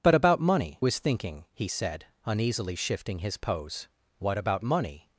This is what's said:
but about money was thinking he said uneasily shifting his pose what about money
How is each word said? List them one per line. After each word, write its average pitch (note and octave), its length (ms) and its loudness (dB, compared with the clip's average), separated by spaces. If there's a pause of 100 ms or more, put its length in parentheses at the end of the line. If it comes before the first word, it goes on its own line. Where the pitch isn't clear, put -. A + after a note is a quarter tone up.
but E3 120 8
about E3+ 240 6
money F3 420 0
was B2+ 200 0
thinking F2+ 540 -4
he G2+ 140 -4
said D#2+ 380 -6 (200)
uneasily G#2+ 500 -2
shifting F#2+ 440 -4
his F#2+ 180 -4
pose D#2+ 500 -6 (320)
what G2 180 -2
about G2 260 -2
money A#2 460 -2 (100)